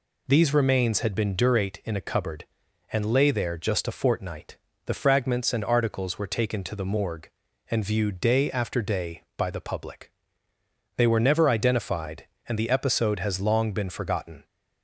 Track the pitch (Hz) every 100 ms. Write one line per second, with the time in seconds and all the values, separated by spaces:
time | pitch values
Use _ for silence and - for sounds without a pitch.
0 | _ _ - 143 156 147 131 131 120 107
1 | 113 98 104 95 127 120 98 - - 101
2 | - 104 87 78 - _ _ _ _ 110
3 | 104 123 147 110 87 85 - 104 - -
4 | 131 113 92 78 - - _ _ - 104
5 | 139 139 131 123 - 113 104 120 113 -
6 | 95 - 101 - 113 104 90 98 95 104
7 | 95 82 - _ _ _ _ 117 98 110
8 | 107 95 113 127 143 131 120 123 104 98
9 | 85 82 _ - 92 92 - 87 78 -
10 | - _ _ _ _ _ _ _ _ -
11 | 117 113 120 151 156 113 123 127 - 85
12 | 78 80 - _ - 110 110 131 131 -
13 | 110 101 98 92 101 110 113 101 95 -
14 | 98 87 - 78 - _ _ _